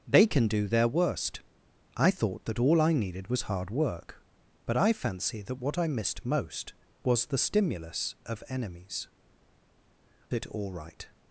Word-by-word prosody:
"They 210 Hz, -, +9 dB
can 140 Hz, -, +3 dB
do 105 Hz, -1 st, 0 dB
their 115 Hz, +2 st, +4 dB
worst. 170 Hz, +7 st, 0 dB, 0.5 s
I -, -, +5 dB
thought -, -, -3 dB
that 110 Hz, +1 st, -3 dB
all 155 Hz, +7 st, +5 dB
I 160 Hz, +1 st, +4 dB
needed 95 Hz, -, -2 dB
was 125 Hz, +1 st, 0 dB
hard 95 Hz, -3 st, -4 dB
work, 125 Hz, -, -3 dB, 0.4 s
but 115 Hz, -, 0 dB
I 215 Hz, -, +5 dB
fancy 110 Hz, -, -3 dB
that 130 Hz, +5 st, -7 dB
what 145 Hz, +6 st, -2 dB
I 170 Hz, -1 st, +2 dB
missed 120 Hz, -, -2 dB
most -, -, -2 dB, 0.3 s
was 125 Hz, -3 st, +3 dB
the 135 Hz, -, -1 dB
stimulus 120 Hz, -, +1 dB
of 115 Hz, -1 st, -6 dB
enemies." 95 Hz, -8 st, -6 dB, 1.2 s
"It -, -, -2 dB
all 100 Hz, -3 st, -6 dB
right." 85 Hz, -2 st, -11 dB
115 Hz, 160 wpm, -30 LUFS, 95-145 Hz, 1.2 s, They